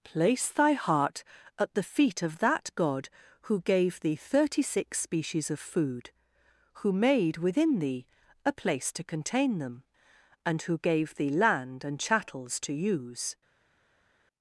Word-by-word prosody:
Place 205 +11 +2
thy 295 0 +5
heart 285 - +1 0.4
at 205 - 0
the 205 - 0
feet 265 - +2
of 160 -1 -4
that 230 - +2
God 140 -6 -1 0.3
Who 210 -4 -1
gave 180 -1 +2
thee 155 -2 -1
thirty 285 - +2
six 200 -7 -2
species 160 -2 -2
of 150 - -4
food, 135 -10 -3 0.6
Who 205 - 0
made 195 - +3
within 250 - +2
thee 130 -4 -4 0.4
a 280 - +3
place 165 - -2
to 165 - -7
contain 210 - -1
them, 130 -2 -9 0.6
And 160 -2 0
who 170 -1 -2
gave 155 -2 0
thee 145 - -1
land 140 - +2
and 145 -1 -6
chattels 135 - 0
to 150 - -4
use. 145 - -3
170 Hz, 145 wpm, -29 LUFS, 145-220 Hz, 0.6 s, thy